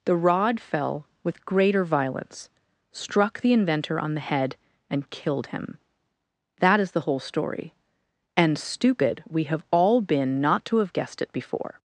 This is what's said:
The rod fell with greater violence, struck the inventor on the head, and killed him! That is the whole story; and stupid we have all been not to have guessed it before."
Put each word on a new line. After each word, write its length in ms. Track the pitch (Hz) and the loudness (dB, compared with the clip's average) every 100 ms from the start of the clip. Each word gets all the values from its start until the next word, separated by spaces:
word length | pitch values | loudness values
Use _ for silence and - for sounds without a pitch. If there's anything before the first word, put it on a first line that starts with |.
The 100 | - | 0
rod 440 | 175 175 180 214 233 | 2 4 4 0 -2
fell 460 | - 156 135 143 - _ | -4 -4 -2 -4 -10 _
with 220 | 175 - | -8 -6
greater 400 | - 190 196 196 | -2 2 4 2
violence, 640 | 175 151 135 - - - - _ _ _ _ | 0 0 0 -4 -10 -16 -20 _ _ _ _
struck 500 | - - 202 208 - | -16 -2 0 0 0
the 120 | 247 | 2
inventor 460 | 240 180 156 - 160 | 2 2 0 -2 -4
on 140 | 156 | -4
the 40 | 151 | -6
head, 360 | - 143 135 - _ _ _ | -2 -2 -2 -4 _ _ _
and 200 | 143 143 | -6 -6
killed 380 | - 160 135 | -6 -4 -4
him! 340 | 120 - - - _ _ _ _ _ _ _ _ | -4 -10 -10 -14 _ _ _ _ _ _ _ _
That 200 | 185 208 | 2 4
is 120 | 185 | 0
the 80 | 170 | -2
whole 180 | 156 135 | -2 -4
story; 560 | - - - - - _ _ _ _ _ _ - | -4 -6 -4 -8 -12 _ _ _ _ _ _ 2
and 200 | 165 147 | 2 0
stupid 680 | - - 247 254 127 113 - | -6 0 0 2 0 -2 -4
we 180 | 160 | -4
have 200 | 143 160 _ | -2 -4 _
all 300 | 170 185 247 | 4 4 4
been 380 | 196 147 131 135 | 2 0 0 0
not 260 | 147 208 | 2 0
to 120 | - 226 | 2 0
have 160 | 190 | 0
guessed 280 | - - - | -4 -6 -6
it 120 | - | -6
before." 420 | - - - - - | -6 -6 -8 -8 -12